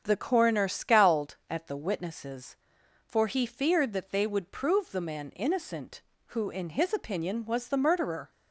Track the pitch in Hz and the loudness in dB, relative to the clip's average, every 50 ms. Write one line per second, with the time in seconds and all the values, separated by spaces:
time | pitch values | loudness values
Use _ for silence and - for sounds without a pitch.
0 | _ 202 208 202 - - 254 233 233 233 220 214 196 185 - - - - 233 214 | _ 0 0 0 2 2 4 4 6 4 4 2 0 -2 -2 -8 0 4 6 8
1 | 208 180 160 151 147 - - _ _ _ 165 165 _ - 147 143 151 175 214 - | 8 8 6 4 0 -6 -12 _ _ _ -6 -6 _ -6 -8 -6 -2 -4 -2 -2
2 | 175 170 147 - - 139 135 127 - - - _ _ _ _ _ _ _ _ _ | -4 -10 -10 -10 -12 -10 -10 -10 -14 -18 -20 _ _ _ _ _ _ _ _ _
3 | _ _ - 220 220 208 - 262 247 - - - 269 311 359 330 285 240 196 190 | _ _ 0 0 0 2 0 -2 -2 -2 -2 -2 0 2 2 2 2 0 -2 -6
4 | - _ - 196 208 220 202 202 175 _ - - - 302 370 415 381 - - 190 | -6 _ -2 0 0 0 0 -2 -4 _ -10 -4 0 2 2 2 0 -2 -4 -4
5 | 175 165 151 151 147 143 - - 196 285 370 349 - - 175 151 127 - - - | -4 -4 -4 -6 -8 -10 -8 -4 -2 0 0 -2 -4 -6 -8 -8 -8 -10 -14 -20
6 | _ _ _ _ _ _ - 233 208 202 - 190 175 165 151 202 339 370 - 427 | _ _ _ _ _ _ -4 -4 -4 -2 -4 -6 -6 -4 0 0 0 0 0 -4
7 | - - 208 170 165 175 208 233 220 214 226 247 240 - - 269 262 302 349 359 | -4 -4 -4 -2 -2 -2 -4 -4 -4 -4 -4 -4 -2 -2 -2 2 2 2 2 2
8 | 302 180 165 156 139 - _ _ _ _ | 0 -2 -4 -6 -8 -12 _ _ _ _